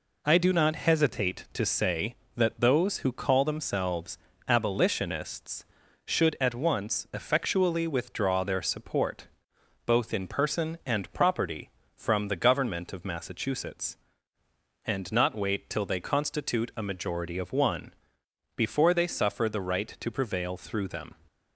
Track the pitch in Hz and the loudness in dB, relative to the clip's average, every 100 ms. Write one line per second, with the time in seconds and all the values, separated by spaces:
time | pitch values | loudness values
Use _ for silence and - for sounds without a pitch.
0 | _ _ - 170 180 180 156 156 - 160 | _ _ 2 4 4 4 2 2 2 4
1 | 143 - 92 - - - 107 - 101 82 | 4 2 -4 -4 -10 -2 0 2 0 0
2 | 101 - _ - 113 - 120 147 190 - | -4 -6 _ 0 0 4 4 4 2 0
3 | 135 - - 131 139 151 - 98 92 87 | -4 -2 2 4 4 -2 -2 -2 0 -2
4 | 85 - _ _ - 120 107 95 190 - | -6 -16 _ _ 0 2 2 2 0 0
5 | 90 80 - - - - - _ _ _ | -2 -4 -6 -10 -10 -10 -10 _ _ _
6 | - - 160 - 127 117 160 113 104 - | -6 2 2 4 0 2 0 0 -2 -6
7 | - 104 - 151 - 190 180 165 165 139 | -6 -10 0 0 2 2 2 0 0 -2
8 | - - 98 92 95 95 - 110 - 147 | -2 -2 2 2 0 -2 -2 -6 -4 0
9 | 98 - - _ _ _ _ _ - 120 | 0 -4 -20 _ _ _ _ _ 2 2
10 | 110 101 92 - 147 - 160 165 - 110 | 2 -4 -2 -2 0 0 -4 -6 -2 -2
11 | 95 - 180 - 87 80 - _ _ _ | -4 0 0 2 -4 -4 -12 _ _ _
12 | - 107 104 92 120 131 127 85 87 92 | 0 0 0 2 4 4 0 -4 -6 -6
13 | 95 85 - 85 - 131 80 - - - | -4 -6 -6 -6 -4 -4 -6 -8 -8 -8
14 | _ _ _ _ _ _ _ _ - 98 | _ _ _ _ _ _ _ _ -4 -4
15 | 92 113 147 110 98 98 _ 107 98 92 | 0 2 2 0 -2 -2 _ -4 -2 -2
16 | - 143 147 - - 117 120 - 101 90 | 0 -2 0 -4 -2 -2 -2 -4 -6 -4
17 | 95 87 85 87 90 135 127 82 - _ | -4 -4 -4 -4 -2 2 2 0 -8 _
18 | _ _ _ _ _ - 113 - 165 170 | _ _ _ _ _ -2 0 4 4 4
19 | 170 - 104 - 113 104 92 92 110 - | 0 0 -2 0 -2 -2 -2 -2 -2 -6
20 | 120 123 120 92 90 92 - 110 98 80 | -6 -4 -2 -2 -2 -6 -4 -4 -4 -6
21 | 76 - _ _ _ | -10 -16 _ _ _